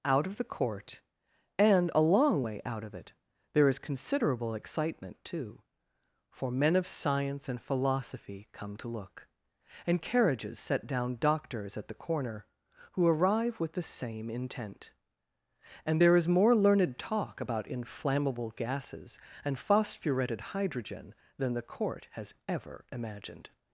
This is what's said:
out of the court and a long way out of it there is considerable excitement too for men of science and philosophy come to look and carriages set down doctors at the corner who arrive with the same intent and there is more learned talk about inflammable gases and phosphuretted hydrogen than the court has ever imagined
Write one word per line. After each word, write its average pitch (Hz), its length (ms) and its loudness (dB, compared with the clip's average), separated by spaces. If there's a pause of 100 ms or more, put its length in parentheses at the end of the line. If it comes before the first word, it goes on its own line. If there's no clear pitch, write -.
out 139 220 2
of 196 120 -8
the 247 60 -6
court - 560 -6 (600)
and 190 340 6
a 156 80 4
long 185 420 4
way 110 220 -4
out 110 220 -6
of 104 100 -12
it - 160 -12 (400)
there 147 160 6
is 131 120 2
considerable 131 760 -2
excitement 151 680 -6
too 120 360 -8 (720)
for 127 200 -4
men 147 260 4
of 180 100 0
science 139 640 -2
and 123 120 -6
philosophy 131 920 -4
come 104 240 -10
to 123 100 -10
look 113 400 -10 (580)
and 175 160 2
carriages 131 560 0
set - 300 -2
down 127 300 -2
doctors 127 580 -2
at - 140 -8
the 110 40 -10
corner 127 520 -6 (480)
who 175 140 4
arrive 202 520 2
with 160 140 -2
the 170 100 -4
same 113 460 -8
intent 120 640 -8 (920)
and 160 160 2
there 175 180 8
is 165 120 4
more 196 260 6
learned 202 440 4
talk - 420 -4
about 113 260 -2
inflammable 127 840 -2
gases 117 680 -6 (240)
and 139 160 -2
phosphuretted 131 960 0
hydrogen 127 640 -4 (240)
than 123 160 0
the 120 80 -2
court - 480 -6
has - 240 -10 (140)
ever 107 420 -6
imagined 104 580 -10 (240)